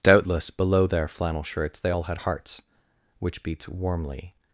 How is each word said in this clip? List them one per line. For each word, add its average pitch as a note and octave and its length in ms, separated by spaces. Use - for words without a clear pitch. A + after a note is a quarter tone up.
Doubtless F2 460
below F#2+ 380
their E2 200
flannel D#2+ 360
shirts - 360
they F2+ 120
all F2 140
had E2+ 140
hearts - 500
which - 240
beats D#2+ 260
warmly. F2 680